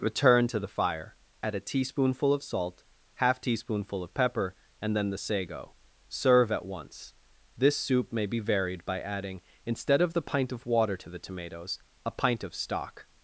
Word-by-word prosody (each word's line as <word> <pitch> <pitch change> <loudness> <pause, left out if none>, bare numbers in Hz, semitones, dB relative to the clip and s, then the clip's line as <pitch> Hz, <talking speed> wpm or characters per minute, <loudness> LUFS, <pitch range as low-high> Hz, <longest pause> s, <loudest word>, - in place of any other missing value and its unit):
Return 120 +1 +6
to 120 -2 -2
the 100 - -5
fire, - - -2 0.3
add 110 - -1
a 100 - -1
teaspoonful 135 +4 +1
of 145 - 0
salt, 90 -8 -4 0.3
half 125 0 +3
teaspoonful 105 -5 -2
of 90 - -10
pepper 120 -8 +1 0.3
and 105 0 0
then 100 -1 +1
the 95 - -4
sago. 95 -3 -4 0.3
Serve 125 -3 +6
at 110 - -1
once. 95 -9 -11 0.4
This 140 +2 +5
soup 125 -4 +1
may 110 -2 +1
be 115 +3 -2
varied 95 -5 0
by 95 0 -2
adding, 100 -2 -6 0.2
instead 130 +5 +2
of 175 -1 +3
the 170 - +1
pint 130 -2 -1
of 120 - -10
water 115 -4 +3
to 90 - -14
the 90 0 -10
tomatoes, 85 -1 -7 0.3
a - - -1
pint 120 -4 +1
of 90 - -8
stock. - - -5
110 Hz, 180 wpm, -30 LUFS, 95-125 Hz, 0.4 s, Return